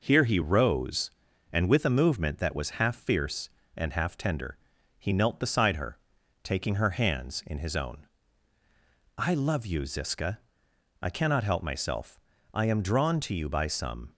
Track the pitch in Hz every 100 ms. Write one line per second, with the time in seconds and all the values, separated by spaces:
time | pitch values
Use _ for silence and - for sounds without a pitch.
0 | - 147 123 95 76 98 123 69 64 -
1 | - _ _ _ _ 85 90 143 147 127
2 | 165 117 78 76 87 73 73 - 113 120
3 | - 92 71 - - _ _ - 80 82
4 | 82 - 104 78 65 - _ _ _ _
5 | - 190 220 - 127 - 107 76 62 -
6 | _ _ _ _ - 92 110 98 107 90
7 | 110 69 64 - - 76 80 78 64 65
8 | - _ _ _ _ _ _ _ _ _
9 | _ - - 160 139 143 110 80 67 -
10 | 69 - 80 107 _ _ _ _ _ _
11 | 95 - 156 139 104 87 80 67 - 57
12 | - - _ _ _ - 113 107 95 120
13 | 156 165 - 92 76 73 76 - 64 58
14 | 60